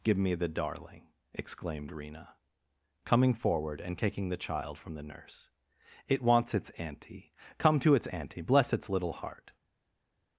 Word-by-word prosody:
"Give 105 -3 +3
me 95 -2 +2
the 85 0 -1
darling," 80 - -7 0.2
exclaimed 75 -4 -6
Rena, 75 +1 -12 0.7
coming 125 +1 +5
forward 75 -9 -1
and 90 0 -6
taking 100 -3 -1
the 90 - -3
child - - -5
from 80 - -11
the 75 - -9
nurse. 75 -1 -15 0.6
"It 135 -1 +2
wants 120 -1 +4
its 105 - 0
auntie. 80 -3 -11 0.2
Come 155 -2 +5
to 145 +2 +7
its 130 - +3
auntie, 85 -1 -7
bless 140 +8 +5
its - - -1
little 90 -4 -1
heart!" - - -11
90 Hz, 155 wpm, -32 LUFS, 80-120 Hz, 0.7 s, to